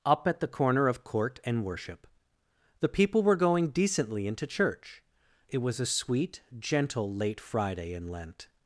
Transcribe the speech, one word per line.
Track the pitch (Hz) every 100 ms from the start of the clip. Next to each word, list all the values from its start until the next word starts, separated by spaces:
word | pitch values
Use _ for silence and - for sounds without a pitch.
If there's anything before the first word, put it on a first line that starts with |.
Up | - 151 180
at | 165
the | 143
corner | - 135 131 139
of | 123
Court | - 110 113 -
and | - 117
Worship | 98 87 - 85 - _ _ _ _ _ _ _
the | 156
people | - 196 220
were | 202
going | 185 175 175 165
decently | 147 196 - 117 107
into | 101 113 147
church; | - 185 - - - _ _ _ _ _
it | 135
was | 123 120
a |
sweet, | 120 - - 127 180 - _ 120
gentle | - 151 143 120 101
late | 101 104 107
Friday | - 113 101 90 85
in | 87 87
Lent. | 87 82 - - _